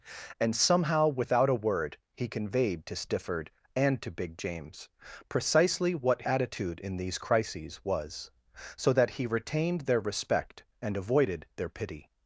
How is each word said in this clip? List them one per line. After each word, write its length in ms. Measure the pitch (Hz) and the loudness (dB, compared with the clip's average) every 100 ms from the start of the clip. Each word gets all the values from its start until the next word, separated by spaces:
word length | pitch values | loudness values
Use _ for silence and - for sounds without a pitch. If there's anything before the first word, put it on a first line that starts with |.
| - - - - | -16 -16 -16 0
And 160 | 113 | 0
somehow 540 | 110 - 180 156 156 156 | 2 4 4 4 4 4
without 380 | 127 120 123 135 | 2 2 4 4
a 60 | |
word 440 | 120 107 92 76 - _ | 4 2 0 -2 -6 _
he 120 | - 120 | -6 -4
conveyed 600 | 113 104 123 120 82 - | -2 -2 2 2 0 -6
to 80 | |
Stifford 560 | - - 101 - 85 78 _ _ | -10 -2 -4 -2 -4 -6 _ _
and 260 | - 139 127 | 0 2 0
to 80 | - | -4
Big 260 | 87 90 | -6 -8
James 540 | 82 92 85 76 - - _ - - - | -6 -6 -6 -10 -16 -20 _ -20 -20 -4
precisely 640 | 127 - 156 175 - 180 | -2 4 4 4 2 -2
what 300 | 170 123 123 | 0 0 0
attitude 540 | - 131 123 - 95 92 | 0 0 0 -2 -4 -4
in 180 | 98 92 | -4 -4
these 220 | 92 - | -4 -6
crises 600 | - 113 110 90 78 - | 2 2 2 -8 -12 -8
was, 480 | 98 87 76 - - _ _ - - | -2 -2 -2 -12 -16 _ _ -18 -16
so 160 | - - | 0 2
that 180 | 127 120 | 4 4
he 160 | - 123 | 2 -2
retained 540 | 113 - 156 165 175 | -2 -2 -2 0 -2
their 180 | 131 120 | 0 0
respect 640 | 101 - - 101 - - _ _ | 0 -6 0 0 0 -18 _ _
and 160 | 110 101 | -4 -4
avoided 480 | 95 139 120 85 - - | 2 2 2 -2 -8 -6
their 120 | 85 | -6
pity. 400 | - 107 76 - _ | -4 -8 -8 -14 _